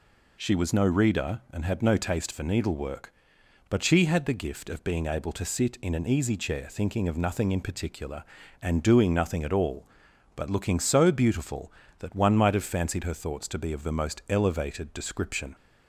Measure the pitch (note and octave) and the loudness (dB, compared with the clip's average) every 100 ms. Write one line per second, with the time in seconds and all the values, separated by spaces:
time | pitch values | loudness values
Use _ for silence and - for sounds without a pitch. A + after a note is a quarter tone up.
0 | _ _ _ - - F#2 E2+ G#2 G2 F2+ | _ _ _ -10 0 2 2 4 4 4
1 | A2 E2 C#2 A2 - E2+ E2+ F2 A2+ G2 | 4 2 -2 -8 -8 -6 -4 0 2 2
2 | - E2+ - - D#2 G#2+ G#2 D2 C#2+ C#2 | 0 -4 -4 -6 -2 0 0 -2 -6 -8
3 | - _ _ _ _ _ _ G2 - F3 | -14 _ _ _ _ _ _ -4 4 4
4 | D#3+ E3+ C#3+ A2 D2+ C#2 - - G2 E2+ | 4 2 0 -4 -6 -8 -10 -6 -2 -2
5 | D#2+ D#2 E2 - E2 - B2 - F#2 D#2+ | -2 -2 -4 -6 -6 -2 -2 -2 -4 -2
6 | E2 C#3 B2 G2 - D2 C2+ - G#2 A2+ | 0 0 0 -4 -4 -6 -6 -2 -2 0
7 | F#2 D#2 F2 - G#2 F#2 - - D#2+ - | -2 0 -2 0 0 0 -4 -6 -8 -8
8 | C#2 D2 - - - - F2+ E2+ G#2+ A#2+ | -10 -10 -14 -20 -20 -8 0 2 6 8
9 | G2 E2+ E2 F2+ D2 F#2+ D#2+ C2 - _ | 8 4 2 -2 0 0 0 -4 -16 _
10 | _ _ _ - D2 G2 - F2 - C3+ | _ _ _ -10 -4 -2 0 0 4 6
11 | E3+ C3 A#2+ F#2 - C2+ - - - _ | 4 6 2 2 -6 -10 -12 -20 -20 _
12 | - F#2+ G2+ G#2+ G#2+ G2 - F#2 E2 F2+ | -10 2 4 6 4 2 -2 -2 -2 -2
13 | E2 D#2+ E2 D2 - D#2+ D#2+ D2+ D#2+ D#2+ | -4 -6 -6 -8 -8 -6 -6 -4 -4 -2
14 | D#2 - - G2+ G2+ D#2+ C#2+ - D2+ - | -2 -6 -2 2 2 0 -6 -6 -10 -10
15 | - - - - C#2 - _ _ | -8 -6 -4 -4 -8 -14 _ _